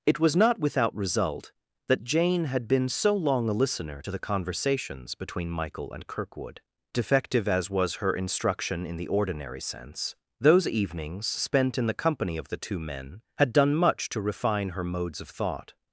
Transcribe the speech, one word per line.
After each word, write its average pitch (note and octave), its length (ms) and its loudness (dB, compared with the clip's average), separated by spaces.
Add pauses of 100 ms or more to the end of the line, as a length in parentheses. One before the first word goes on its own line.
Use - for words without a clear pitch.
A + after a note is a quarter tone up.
It D3+ 140 4
was D#3 160 4
not A3 240 6
without C#3 360 2
result F#2 560 0 (360)
that - 160 4
Jane E3+ 420 2
had B2+ 220 -4
been C3 220 4
so G#3 260 2
long C#3 320 2
a G#2+ 60 2
listener E2 480 -2
to G2 100 -8
the F#2 140 -6
conversations F#2 920 -4
between F2 360 -4
Michael D#2+ 420 -4
and - 140 -12
Kirkwood. - 540 -8 (320)
Defective A#2+ 560 0
as F#2 200 2
was F#2 280 0
her G2 180 0
instruction F#2 720 -2
in E2 100 -6
the E2+ 120 -6
ordinary D2+ 520 -2
sense, - 540 -10 (260)
those E3 260 6
evenings F2 600 -2
spent - 500 0
in A#2+ 100 0
the A2 120 -2
company G2+ 380 0
of D#2 120 -6
the F2 80 -4
two F2+ 220 -6
men D2 440 -8 (160)
had C3+ 120 4
done C#3+ 240 6
much E3 360 2
to A2 100 -4
refine G2+ 500 0
her F2+ 140 -4
modes F2 360 -2
of E2 80 -12
thought. F2 460 -6 (180)